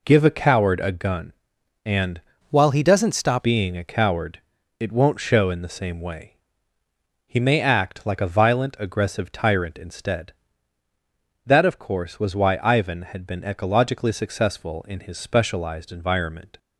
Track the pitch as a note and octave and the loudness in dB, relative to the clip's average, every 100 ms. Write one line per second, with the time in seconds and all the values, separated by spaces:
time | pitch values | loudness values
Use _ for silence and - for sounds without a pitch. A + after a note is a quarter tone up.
0 | - D3 D3+ - D3+ A#2+ G2+ F#2 G2 F2+ | 6 6 6 2 2 4 2 0 -2 -4
1 | G2 F2+ E2+ _ _ _ _ _ A2 G2 | -4 -4 -8 _ _ _ _ _ -2 -2
2 | F#2 F2 _ _ _ C#3+ D3 C3+ C#3+ G3 | -2 -6 _ _ _ 2 4 4 4 4
3 | G#3+ - - B2 - A#2 F#2+ F2+ F2 - | 2 -2 -2 0 0 0 -2 -6 -6 0
4 | G#2+ E2+ E2 - _ _ _ _ A2 A2+ | 0 0 -6 -12 _ _ _ _ -4 2
5 | C#3+ - - A#2 F#2 F2+ F2 - F#2 E2+ | 2 2 2 2 2 -2 -8 -8 -8 -8
6 | F2 E2 - _ _ _ _ _ _ _ | -10 -12 -16 _ _ _ _ _ _ _
7 | _ _ _ B2 B2+ D3+ C3 A#2 F#2+ - | _ _ _ -2 0 0 2 0 0 -6
8 | G#2+ G2 F#2+ F#2 A2+ B2 C3+ - G2 - | -6 -4 0 4 4 4 -2 -6 -6 -2
9 | G2 - F2+ - A2+ G2 E2+ - E2+ - | -2 -2 -10 -2 0 0 -2 -10 -16 -10
10 | - F2 F2+ _ _ _ _ _ _ _ | -6 -6 -8 _ _ _ _ _ _ _
11 | _ _ _ _ A#2+ C#3+ F3 - - F#2+ | _ _ _ _ 4 4 4 -2 -6 -6
12 | F2 - G#2 G2 G2 F#2+ A2 A#2+ F#2 F2 | -6 -4 -4 2 2 2 2 2 0 -8
13 | F2+ F#2+ F#2 F2+ F#2+ G2 F#2+ G#2 B2+ A#2+ | -10 -12 -8 -8 -8 -6 0 2 2 0
14 | A#2+ G2+ G#2+ - G#2+ - F2 D#2+ - F#2+ | -2 -2 -8 -2 -2 -2 -10 -12 -10 -14
15 | - E2+ - A#2 A2 F#2 E2 D#2+ - F2 | -12 -16 0 0 0 -6 -6 -10 -12 -8
16 | F2 F#2 E2 D#2+ - - _ | -2 -2 -2 -10 -20 -20 _